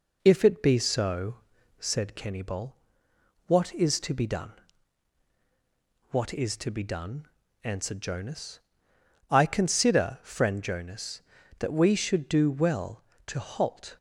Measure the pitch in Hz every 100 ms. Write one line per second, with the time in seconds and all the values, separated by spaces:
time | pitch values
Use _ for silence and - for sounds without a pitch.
0 | _ _ 190 180 214 - 143 123 - -
1 | 98 87 98 117 _ _ _ _ - -
2 | 101 - 107 95 92 92 123 _ _ _
3 | _ _ _ _ _ 175 180 330 165 -
4 | - 131 113 92 113 - _ _ _ _
5 | _ _ _ _ _ _ _ _ _ _
6 | _ 131 117 - 117 - 135 110 101 87
7 | 85 139 - _ _ _ 120 98 - 98
8 | - 90 104 156 - - _ _ _ _
9 | _ _ _ 139 156 - 185 - 240 170
10 | 87 131 - - 117 98 98 87 87 107
11 | - - _ - _ - - 156 175 214
12 | - 185 139 151 151 139 170 123 90 110
13 | _ _ - 143 - - 180 - - -